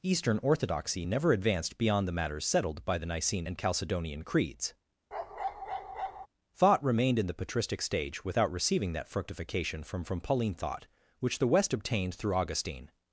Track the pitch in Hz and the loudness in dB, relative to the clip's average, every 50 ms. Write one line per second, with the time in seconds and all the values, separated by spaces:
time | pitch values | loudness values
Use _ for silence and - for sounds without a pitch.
0 | - 185 185 - - 123 107 104 - 135 156 - - 90 85 76 - - - 90 | 2 2 2 4 4 2 2 4 4 4 4 4 2 0 0 -2 0 -2 -4 -2
1 | 82 87 104 135 156 170 127 98 95 113 98 85 80 - - - 117 110 104 101 | 0 0 0 2 4 4 4 6 4 2 2 2 -2 -4 -2 2 2 4 4 4
2 | 98 90 85 85 82 76 73 76 - - - 180 110 82 76 78 - - 90 82 | 2 2 0 0 0 -2 -2 -4 -2 2 2 2 2 0 -4 -4 -2 -2 -2 0
3 | 80 85 85 82 - - - 92 82 82 90 - - 95 90 - 95 82 95 87 | 0 -2 -2 -2 -2 -2 -2 -2 -2 -4 -6 -2 0 0 0 0 -2 -2 -2 -2
4 | 82 80 73 73 - - - 160 - 71 - - - - - _ _ _ _ _ | -2 -4 -6 -6 -6 0 2 2 2 2 -4 -8 -10 -10 -10 _ _ _ _ _
5 | _ _ - - - - - - 762 784 - - 762 - 762 762 784 762 762 960 | _ _ -8 -8 -8 -8 -8 -6 -6 -6 -6 -8 -10 -8 -8 -8 -8 -10 -8 -8
6 | 762 807 - - 762 _ _ _ _ _ _ - 180 196 196 - 139 135 117 110 | -8 -8 -8 -12 -18 _ _ _ _ _ _ 4 6 6 6 4 2 2 4 4
7 | 123 131 123 113 98 87 85 - - - - 120 110 - 104 - - - - 87 | 4 4 4 2 0 0 -4 -6 -6 -2 -2 -2 -2 -2 -4 -4 -2 0 0 0
8 | 73 69 67 - - 95 90 120 110 82 82 87 - - 190 175 110 90 80 78 | 0 -2 -6 -6 -6 0 2 2 2 2 2 -2 0 0 2 2 0 0 -2 -4
9 | - - - 104 90 - - - 85 - - 92 82 - - 80 80 - - 92 | -6 -4 -4 -4 -4 -4 -8 -8 -8 -4 -2 -2 -2 -2 -6 -8 -8 -6 -6 -6
10 | 82 - 95 87 - - 139 127 117 107 90 - 82 73 - - - _ _ _ | -4 -2 -4 -4 0 0 0 0 2 -2 -2 -2 -4 -6 -6 -6 -12 _ _ _
11 | _ _ _ _ 127 123 - - 135 120 143 190 196 - - 113 - - 123 101 | _ _ _ _ -2 -2 0 2 2 4 4 4 4 2 -2 -4 -2 -2 -2 0
12 | 92 90 87 - - 104 92 92 90 80 78 - - 85 73 64 64 - _ _ | 0 -2 -4 -2 -2 0 2 2 0 0 -2 -4 -4 -4 -8 -8 -14 -18 _ _
13 | _ _ | _ _